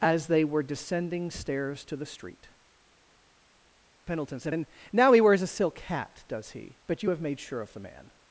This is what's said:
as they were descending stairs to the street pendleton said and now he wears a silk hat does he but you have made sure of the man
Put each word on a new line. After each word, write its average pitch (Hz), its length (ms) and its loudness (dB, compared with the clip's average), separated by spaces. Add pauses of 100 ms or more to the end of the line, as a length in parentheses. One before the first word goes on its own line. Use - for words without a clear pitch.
as 160 260 2
they 160 160 4
were 151 200 0
descending 175 640 -4
stairs 139 560 -6
to - 100 -8
the 143 100 -10
street - 440 -18 (1600)
pendleton 151 340 -6
said 156 160 -6
and 165 140 -4 (260)
now 247 200 8
he 233 80 10
wears 202 220 6
a 185 40 -2
silk - 320 -2
hat - 500 -8
does 110 220 -10
he - 360 -16
but - 160 -4
you 202 80 0
have 170 120 -2
made 147 200 -6
sure 120 220 -8
of 101 100 -12
the - 80 -14
man 90 320 -18 (180)